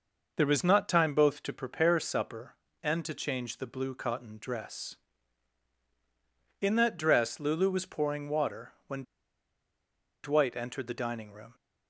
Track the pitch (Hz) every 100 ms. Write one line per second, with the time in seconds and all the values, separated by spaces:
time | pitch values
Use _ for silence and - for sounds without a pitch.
0 | _ _ _ - 143 143 175 202 180 175
1 | 156 143 147 139 - 127 127 - 165 170
2 | - 123 110 110 131 _ _ _ 151 165
3 | 156 139 - 131 120 - 123 131 131 127
4 | 127 123 117 107 - 120 101 - - -
5 | _ _ _ _ _ _ _ _ _ _
6 | _ _ _ _ _ _ 196 226 233 160
7 | 160 131 117 - 143 160 190 185 - -
8 | 147 147 147 151 131 104 120 _ _ 135
9 | 131 _ _ _ _ _ _ _ _ _
10 | _ _ 143 151 131 120 123 - 123 127
11 | 120 117 104 104 117 _ _ _